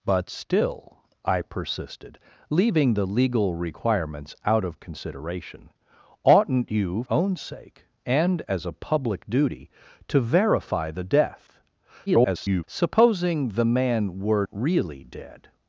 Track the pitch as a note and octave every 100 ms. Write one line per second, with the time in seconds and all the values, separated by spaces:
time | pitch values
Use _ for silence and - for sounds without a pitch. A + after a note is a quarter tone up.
0 | - F#2+ F#2 - - F#3+ C3 - - -
1 | _ _ - F#2 - F#2 E2+ - D2 -
2 | - - _ _ _ D#3+ A3+ D#3+ C#3 G#2
3 | F#2+ G#2+ C3 A#2+ G2+ E2+ E2+ - A#2 G#2
4 | D#2+ D2 C#2+ - - A2 F#2 - - -
5 | - D2 D#2+ F2+ - - - _ _ _
6 | _ _ - E3+ - B2+ - G#2+ F#2 F#2+
7 | B2+ A#2+ G3 F3+ - B2 - _ _ _
8 | - C3+ F3+ F3 - F#2+ F2 D#2 - D#3
9 | B2+ F#2 - A#2+ C#3+ C#2+ D2 _ - -
10 | - C#3 A#2 D#3+ A3 A#2+ - F2+ D#2+ D#2+
11 | F#2 C#3 C#3 - _ _ _ _ _ -
12 | G3 D3+ A2 F2+ - F#2 D#2+ - E3+ -
13 | A#3+ F#3+ F3 D#3+ C3 G2 A#2 A#2+ B2+ A#2
14 | G2+ F#2 G2+ G#2+ G2 G2 C3+ F3+ F#2 C#2
15 | - - C2+ - - _